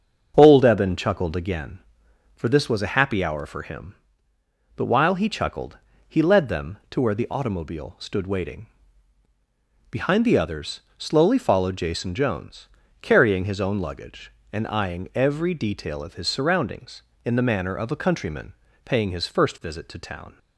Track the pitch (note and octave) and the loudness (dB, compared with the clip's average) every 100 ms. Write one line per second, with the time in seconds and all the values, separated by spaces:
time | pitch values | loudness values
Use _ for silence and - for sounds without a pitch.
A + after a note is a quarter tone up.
0 | _ _ _ - D3+ C#3 B2 G#2 G2 F2 | _ _ _ 10 10 12 8 4 2 0
1 | A2 F#2+ F2 F2+ F2 E2 B1+ - _ _ | -2 -2 -2 -4 -4 -6 -8 -16 _ _
2 | _ _ _ _ A#2+ C#3+ - A2 G2+ C3+ | _ _ _ _ 2 2 2 -4 0 2
3 | C3+ G2+ E2+ D2+ D2+ D2+ - D#2+ F2+ - | 2 0 -2 -4 -8 -12 -12 -14 -14 -20
4 | _ _ _ _ _ _ _ - A2 A#2+ | _ _ _ _ _ _ _ -6 0 2
5 | D#3+ F#3 G#3 - D#2 D2 C2 - _ _ | 2 0 -4 -2 -4 -4 -12 -16 _ _
6 | _ D#3 D#3 G3+ C3 E2 C#2+ G#2+ _ - | _ 0 4 4 4 -6 -6 -12 _ -2
7 | A#2+ G#2 A#2 C3 B2 F#2 D#2 D#2+ C#2 - | 0 0 -4 -4 -4 -4 -6 -10 -10 -14
8 | - G#2+ F2+ F#2+ D#2 C2 A2+ _ _ _ | -6 -6 -4 -4 -6 -10 -18 _ _ _
9 | _ _ _ _ _ _ _ _ _ - | _ _ _ _ _ _ _ _ _ -8
10 | - G3+ A#3 C3 D#2+ D#2 C#2+ - _ _ | 0 0 4 2 0 -6 -10 -14 _ _
11 | - D#3 F3 C4 - F#2+ F#2 F#2 E2+ E2+ | 0 2 4 2 2 2 0 -2 -4 -4
12 | F#2 F2+ C#3 D2+ G1+ - - _ _ _ | -6 -2 -2 -2 -10 -20 -20 _ _ _
13 | - A3 A#2+ F#2 G2 G2 F#2+ G#2 D#2+ C#2+ | 2 4 6 2 -2 -2 -2 -2 -6 -8
14 | A1+ - - _ _ G#2 A2 G#2+ F#2+ F2 | -16 -20 -20 _ _ -8 -4 -2 -2 -6
15 | F#2 A#2 C3+ D3 F3 E3+ A2 G2+ E2+ D2 | -6 0 0 0 -4 -2 -4 -4 -6 -8
16 | D2 - E2+ - C#3+ F3+ B2 - - - | -10 -8 -6 -2 -2 0 -2 -8 -16 -20
17 | _ _ A#2+ A#2+ B2+ G#2 F#2 F#2+ A#2 D3+ | _ _ -2 0 0 0 -2 -6 -6 -4
18 | F#3 E3+ F2 C#2+ G#1+ - _ _ - B2 | -2 -2 -4 -8 -12 -20 _ _ -4 -2
19 | G#2 F2 - - D#3 - E2+ D#2+ - F2 | -2 -4 -4 0 0 -2 -12 -12 -14 -16
20 | - - F2 - _ | -14 -14 -16 -20 _